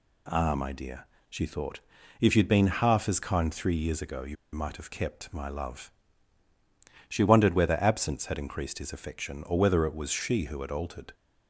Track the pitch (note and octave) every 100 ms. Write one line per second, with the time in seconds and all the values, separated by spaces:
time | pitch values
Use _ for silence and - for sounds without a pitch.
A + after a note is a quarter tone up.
0 | _ _ - E2 E2 C#2+ C2+ C2+ C2 B1+
1 | - _ _ - - - C#2+ - _ _
2 | - - A2+ A2 F#2 G#2 G2 F2+ A#2 A2
3 | - F#2+ - F#2 D#2+ - F#2+ E2 E2 D#2
4 | C#2+ C2+ C2+ D2+ _ D2+ D2+ C#2+ - -
5 | D2 - - D#2+ C#2+ C#2 C2 B1 - _
6 | _ _ _ _ _ _ _ _ _ -
7 | _ - G2+ A2 G2+ F2+ E2 D#2+ G#2 A2+
8 | - C#2 - - C#2+ - C#2 - C#2+ -
9 | - - - C#2+ - F2 G2+ F2 D#2+ D#2
10 | D2 - - A#2 D#2 C#2+ C#2 D2 E2+ -
11 | - - _ _